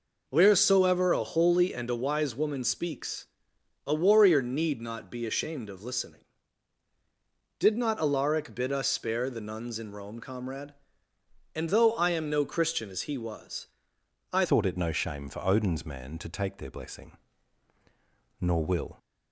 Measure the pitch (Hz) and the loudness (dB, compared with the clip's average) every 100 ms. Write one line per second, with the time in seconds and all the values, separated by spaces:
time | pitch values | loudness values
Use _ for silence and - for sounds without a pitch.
0 | _ _ _ 143 202 196 - 196 185 180 | _ _ _ 4 6 6 4 4 4 2
1 | 180 139 110 165 175 175 180 - 120 120 | 2 2 0 2 4 4 2 0 -2 -2
2 | 131 151 147 113 151 139 123 - 175 131 | 0 0 -2 -2 -4 -2 -4 -4 -6 -6
3 | - - - _ _ _ _ _ - 156 | -10 -10 -14 _ _ _ _ _ -4 0
4 | 180 214 202 151 123 135 165 123 117 113 | 4 6 8 6 2 -2 0 -2 -6 -8
5 | 92 120 117 - 151 156 101 95 110 127 | -8 -6 -4 -4 -4 -6 -8 -8 -6 -6
6 | 90 78 _ _ _ _ _ _ _ _ | -8 -14 _ _ _ _ _ _ _ _
7 | _ _ _ _ _ _ 196 214 233 214 | _ _ _ _ _ _ 2 2 -2 0
8 | 156 135 143 156 147 104 131 139 131 - | 0 2 2 0 -4 -6 -2 -2 -2 -4
9 | 117 113 131 117 104 110 120 110 107 101 | -4 -2 -2 -4 -8 -6 -6 -8 -8 -10
10 | 101 117 131 127 127 135 147 - _ _ | -10 -10 -10 -8 -8 -8 -12 -16 _ _
11 | _ _ _ - _ 160 160 202 226 220 | _ _ _ -20 _ -6 0 4 4 4
12 | 175 170 151 151 139 - 160 - 104 92 | 0 2 0 0 0 0 0 -2 -6 -8
13 | - 139 113 98 - - - _ _ _ | -6 -4 -6 -10 -12 -14 -14 _ _ _
14 | _ _ _ 185 185 131 95 87 85 80 | _ _ _ 0 4 4 4 2 0 0
15 | 82 71 71 - 95 104 107 80 76 67 | -4 -4 -6 -2 2 4 4 0 -2 -8
16 | 65 78 87 - 98 - 67 69 67 - | -8 -8 -8 -4 -6 -4 -10 -8 -10 -12
17 | 69 - _ _ _ _ _ _ _ _ | -16 -20 _ _ _ _ _ _ _ _
18 | _ _ _ _ 90 85 80 87 65 - | _ _ _ _ 0 2 2 0 -2 -10
19 | _ _ _ | _ _ _